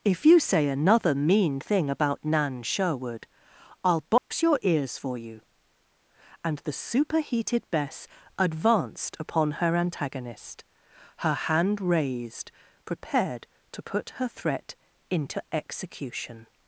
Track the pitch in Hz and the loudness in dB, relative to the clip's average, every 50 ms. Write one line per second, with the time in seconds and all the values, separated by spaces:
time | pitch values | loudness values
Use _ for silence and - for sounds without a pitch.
0 | _ 208 185 - - 302 349 339 - - - 165 147 143 135 135 151 180 214 233 | _ 0 0 6 8 8 8 8 6 4 2 2 2 2 0 2 4 4 4 4
1 | - 175 139 139 143 156 190 220 196 156 135 139 - - 214 190 156 139 139 - | 4 2 0 2 4 4 4 4 4 2 0 -2 -2 0 0 0 0 0 0 0
2 | 156 143 143 - - 151 156 156 147 139 131 123 120 - - - 196 180 147 123 | 0 0 0 -2 -2 0 0 0 0 -2 -4 -6 -6 -6 -2 -2 0 -2 -2 -2
3 | 131 120 117 110 - _ _ _ _ _ - - - - - _ - 185 170 160 | -4 -6 -8 -8 -12 _ _ _ _ _ -20 -20 -20 -20 -20 _ 2 2 2 2
4 | - _ 214 247 _ _ - - 330 330 320 - - 190 165 151 139 127 - - | 2 _ 2 2 _ _ -4 0 2 2 2 4 4 2 2 2 0 -2 -8 -8
5 | - 131 127 120 113 113 113 110 _ _ _ _ _ _ _ _ _ _ _ _ | -6 -6 -6 -6 -8 -10 -14 -14 _ _ _ _ _ _ _ _ _ _ _ _
6 | _ _ _ _ - - - _ - 160 151 139 _ 151 135 - - - - 254 | _ _ _ _ -20 -20 -20 _ -4 -4 -4 -2 _ -6 -6 -6 -8 -2 0 0
7 | 302 _ 302 320 302 - 247 226 214 - 247 233 _ _ - 151 147 147 - - | 2 _ 2 0 0 0 -2 -2 0 0 -2 -2 _ _ -2 -2 -2 -4 -8 -16
8 | - _ - - - - _ - 190 170 160 160 170 226 233 190 135 113 - - | -18 _ -20 -20 -20 -18 _ 0 0 0 0 2 4 4 4 4 2 -2 -8 -10
9 | - - - - 151 - - 165 156 151 147 - 180 165 165 175 175 175 - - | -10 -12 -10 -10 -12 -2 0 0 2 2 0 0 0 2 2 2 0 -2 -2 -4
10 | 147 135 - 135 123 123 113 - - - - - - _ _ _ _ _ _ - | -6 -6 -4 -8 -8 -8 -12 -14 -16 -18 -18 -20 -20 _ _ _ _ _ _ -20
11 | - - _ - - 160 147 - - - 156 165 175 196 208 202 196 180 175 165 | -20 -20 _ -2 0 0 0 0 0 0 2 2 2 2 0 0 0 2 2 2
12 | 147 135 127 120 120 113 - - - - _ _ _ _ _ _ _ - 208 _ | 2 0 -2 -4 -6 -8 -12 -14 -16 -16 _ _ _ _ _ _ _ -10 -8 _
13 | - - - 254 196 160 127 117 - _ _ _ _ _ - - - - - 135 | -6 -2 0 0 0 0 -4 -8 -12 _ _ _ _ _ -16 -14 -10 -4 -4 -4
14 | - - - - 254 240 _ - - 160 139 - _ - - _ _ _ _ _ | -4 -4 -6 -6 -6 -6 _ -4 -2 -2 -2 -2 _ -14 -20 _ _ _ _ _
15 | _ _ 185 165 143 - - 208 - _ - 156 - - - - - 175 - - | _ _ -2 -2 -2 -2 -6 -8 -6 _ -6 -6 -6 -6 -12 -12 -12 -12 -10 -10
16 | 147 123 - - - - 117 113 117 _ _ _ _ | -10 -10 -8 -10 -12 -12 -14 -18 -18 _ _ _ _